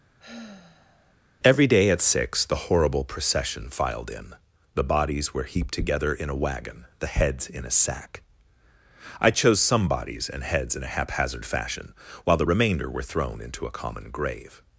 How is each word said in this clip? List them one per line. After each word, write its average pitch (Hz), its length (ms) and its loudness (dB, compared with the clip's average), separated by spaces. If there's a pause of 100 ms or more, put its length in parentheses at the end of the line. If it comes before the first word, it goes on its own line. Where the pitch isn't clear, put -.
(1400)
Every 135 220 8
day 101 240 6
at 85 100 4
six - 440 2
the - 260 -4
horrible 71 320 4
procession - 680 -4
filed 58 420 -4
in. 58 260 -12 (400)
The 71 80 0
bodies 73 500 0
were 65 80 -2
heaped - 320 -2
together 73 400 0
in 76 160 -6
a 69 60 -4
wagon, 58 480 -6 (160)
the 73 80 -4
heads 67 400 0
in 64 160 -12
a 60 60 -12
sack. - 520 0 (960)
I 113 120 6
chose 113 260 6
some 110 300 4
bodies 60 400 -4
and 67 160 -10
heads 65 320 -2
in 67 80 -8
a - 100 -8
haphazard 64 500 -4
fashion, - 500 -6 (280)
while 85 140 4
the 78 100 0
remainder 85 460 2
were 64 120 -6
thrown 64 380 -4
into 60 260 -10
a 57 40 -6
common 57 400 -10
grave. 67 520 -8 (160)